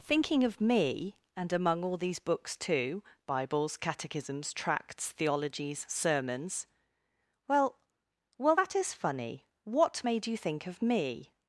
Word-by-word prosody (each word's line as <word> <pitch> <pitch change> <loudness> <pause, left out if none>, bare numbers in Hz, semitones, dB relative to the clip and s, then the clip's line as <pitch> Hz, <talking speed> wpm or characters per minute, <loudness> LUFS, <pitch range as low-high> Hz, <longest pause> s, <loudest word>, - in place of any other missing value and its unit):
"Thinking 300 -2 +4
of 235 -5 +1
me, 215 -4 +2
and 180 -1 -4
among 175 -1 +3
all 180 0 -1
these 180 -2 -2
books 165 - -2
too 135 +11 0 0.2
Bibles, 150 +3 0
catechisms, 150 -3 -4
tracts, - - -2
theologies, 145 -1 -2
sermons. 145 +1 0 0.8
Well, 280 -2 +4 0.6
well, 305 +5 +6
that 380 +3 +3
is 380 -1 +1
funny. 130 -1 -4 0.2
What 300 +10 +3
made 230 -3 0
you 225 0 -1
think 165 -5 -4
of 180 0 -10
me?" 220 - 0
180 Hz, 130 wpm, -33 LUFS, 145-235 Hz, 0.8 s, well